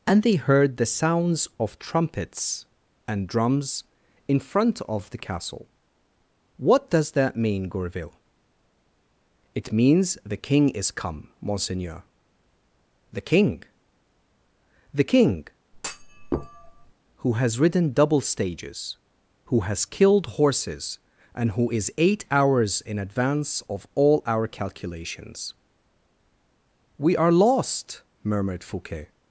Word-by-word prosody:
And 205 +3 +6
they 230 -4 +5
heard 140 -2 +4
the 120 - +2
sounds 165 +6 +1
of 110 -2 -4
trumpets 165 -1 -3 0.4
and 100 -3 -4
drums 130 +7 0 0.4
in 140 0 +3
front 210 - 0
of 105 -3 -6
the - - -11
castle. - - -8 0.9
"What 275 0 +4
does 155 -2 +2
that 135 -5 +1
mean, 105 -5 -1
Gourville?" 90 0 -8 1.3
"It - - -7
means 150 - +4
the 105 -1 -8
king 145 0 +4
is 100 -6 -1
come, 80 -5 -9
monseigneur." 95 -4 -4 1.1
"The - - -7
king!" - - +3 1.3
"The 140 0 +2
king, 135 - +4 1.7
who 125 - -1
has 115 0 0
ridden 170 -2 +3
double 150 +2 +4
stages, 90 - -5 0.5
who 120 - +2
has 95 -1 -1
killed 195 -1 +4
horses, 145 -3 0 0.3
and 115 -2 -1
who 120 +1 0
is 110 -5 -2
eight 185 +6 +3
hours 135 -8 +3
in 105 -2 -7
advance 125 +9 -2
of 100 -1 -8
all 145 +1 +5
our 110 -1 0
calculations." 85 -5 -9 1.4
"We 165 +5 +3
are 165 +2 +4
lost!" 215 +9 +3 0.2
murmured 100 -4 -3
Fouquet. 75 -2 -10
130 Hz, 115 wpm, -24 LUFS, 105-160 Hz, 1.7 s, And